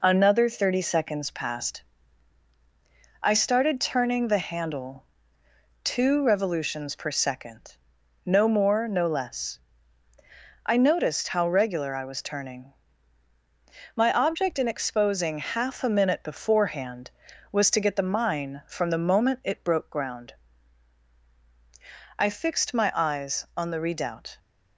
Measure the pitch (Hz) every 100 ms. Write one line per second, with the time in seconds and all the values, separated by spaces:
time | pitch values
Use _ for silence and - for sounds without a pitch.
0 | 185 185 196 208 233 - 196 185 175 165
1 | 151 151 135 - 127 120 - - _ _
2 | _ _ _ _ _ _ _ _ _ _
3 | _ _ 202 214 - 247 294 254 - 254
4 | 240 247 233 208 - 170 165 135 127 135
5 | _ _ _ _ _ _ _ _ - -
6 | 262 285 277 202 190 170 156 156 147 -
7 | 156 - 147 131 120 113 - - _ _
8 | _ _ - 190 220 214 196 214 226 190
9 | 170 151 123 - - - _ _ _ _
10 | _ _ _ - - _ - 240 262 339
11 | 202 151 - 180 175 185 220 170 139 135
12 | 131 135 - 143 135 127 131 _ _ _
13 | _ _ _ _ _ _ _ - - -
14 | 233 - 294 320 381 - 240 - - 220
15 | 208 196 165 156 - 233 254 - 247 202
16 | 190 170 - - - 214 202 143 127 123
17 | 127 _ - - _ 202 202 220 202 196
18 | 185 208 226 151 139 139 - - 170 165
19 | 170 196 247 262 - - 180 160 - 151
20 | 135 123 120 - _ _ _ _ _ _
21 | _ _ _ _ _ _ _ - - -
22 | - - 208 208 320 - - 240 208 -
23 | 160 147 139 - - - 170 165 165 156
24 | 131 113 - - _ _ _